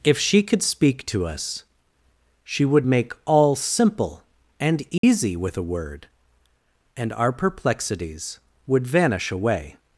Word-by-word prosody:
If 150 -1 +5
she 205 +1 +5
could 205 0 0
speak 140 -9 +2
to 95 -6 -2
us 75 -4 -6 0.8
she 145 - 0
would 140 -1 +3
make 125 -2 +1
all 150 -2 +5
simple 140 - 0 0.4
and 155 0 0
easy 185 - +2
with 95 +2 -6
a 95 - -3
word, 80 -5 -8 0.9
and 115 -3 -5
our 120 +3 0
perplexities 85 - -4 0.3
would 130 -1 +1
vanish 125 - +1
away. 95 -6 -3
125 Hz, 130 wpm, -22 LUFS, 95-155 Hz, 0.9 s, If